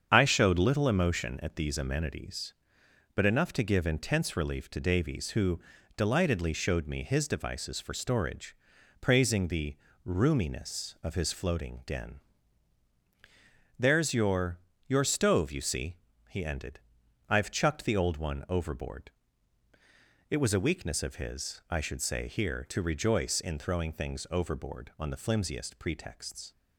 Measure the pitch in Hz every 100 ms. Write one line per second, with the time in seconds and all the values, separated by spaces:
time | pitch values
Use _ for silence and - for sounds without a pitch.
0 | _ 110 139 - 104 87 101 143 139 98
1 | 87 85 60 64 78 - 73 73 69 69
2 | 78 - - - - _ _ _ _ _
3 | _ - 101 120 175 - 101 98 82 78
4 | - 151 - - 73 67 - 73 71 90
5 | 73 67 - 113 92 85 - - _ -
6 | 104 143 180 101 85 76 - 85 73 67
7 | 65 143 147 87 62 64 - - - -
8 | - 120 71 - - - _ - - _
9 | - 127 120 107 87 85 73 - _ _
10 | - 90 135 147 78 64 - - - -
11 | 87 92 80 - 92 87 65 60 - 69
12 | 57 62 _ _ _ _ _ _ _ _
13 | _ _ - _ - _ _ - 127 156
14 | 151 120 104 92 90 87 _ _ - 131
15 | 139 - 208 143 73 69 - 62 73 -
16 | _ _ _ 104 78 67 64 - _ _
17 | _ _ _ 104 101 - 156 - - 101
18 | 87 78 78 69 - 92 82 67 71 -
19 | - _ _ _ _ _ _ _ _ _
20 | _ _ _ 151 127 101 143 180 82 76
21 | 71 - 60 65 - - _ 85 - 65
22 | - 60 60 - 98 64 64 - 82 73
23 | 110 107 65 - 92 73 - 87 82 -
24 | 73 67 - 87 85 73 69 62 58 -
25 | 76 67 - 110 90 64 - - 90 80
26 | 55 - - - - _ _